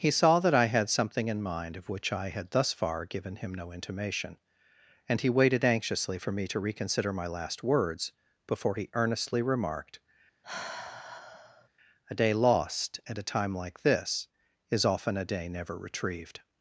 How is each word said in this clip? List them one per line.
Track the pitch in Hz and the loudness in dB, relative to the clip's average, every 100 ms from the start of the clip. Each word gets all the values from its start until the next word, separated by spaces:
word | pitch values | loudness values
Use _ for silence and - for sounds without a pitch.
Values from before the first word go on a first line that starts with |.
He | 156 | 2
saw | - 160 170 | 6 6 6
that | 180 | 6
I | 135 | 6
had | 117 117 104 | 6 4 2
something | - 110 - 113 | 2 0 0 -2
in | 104 | -2
mind | 101 85 82 87 | -2 -4 -6 -8
of | 90 | -8
which | 98 - | -6 -4
I | 98 95 | -4 -4
had | 104 92 | -6 0
thus | 127 131 | 2 2
far | - 87 82 | 0 -2 -2
given | 87 98 92 | -4 -6 -6
him | 95 95 | -8 -8
no | 92 87 | -8 -8
intimation, | 87 - 98 104 - 82 87 _ _ _ _ _ _ - | -10 -8 -6 -4 -4 -8 -14 _ _ _ _ _ _ -2
and | 117 | 0
he | 131 | 2
waited | 123 131 127 | 6 6 6
anxiously | 127 113 - 98 - 90 | 4 4 0 -4 -4 -4
for | - | -4
me | 101 95 | -4 -4
to | 107 | -2
reconsider | 101 107 98 - 101 | -4 -4 -2 0 -2
my | 95 87 | -2 -4
last | 85 80 - | -6 -6 -6
words | 113 139 87 82 - _ _ _ - | 0 2 2 -4 -10 _ _ _ -6
before | 110 113 98 | -2 -2 -2
he | 92 | -4
earnestly | 117 113 113 - 120 | 0 0 0 -2 0
remarked: | 123 127 87 78 - - _ _ _ _ - - - - - - - - - - - - _ _ _ _ _ | 0 0 0 -4 -10 -20 _ _ _ _ -14 -10 -10 -10 -12 -14 -16 -16 -18 -20 -20 -20 _ _ _ _ _
"A | |
day | 104 113 | 2 4
lost | 107 123 101 82 - - - - | 6 6 6 2 -6 -6 -10 -10
at | 104 | -8
a | |
time | 98 113 101 | -2 0 0
like | 92 90 - | -2 -6 0
this | 151 98 90 - - _ _ _ _ | 2 2 0 -8 -8 _ _ _ _
is | 113 | 2
often | 110 92 - 98 | 2 2 0 -2
a | |
day | 95 98 85 | -2 -4 -4
never | 87 87 87 | -8 -8 -8
retrieved. | 98 - 95 85 82 - _ _ | -8 -6 -4 -6 -10 -18 _ _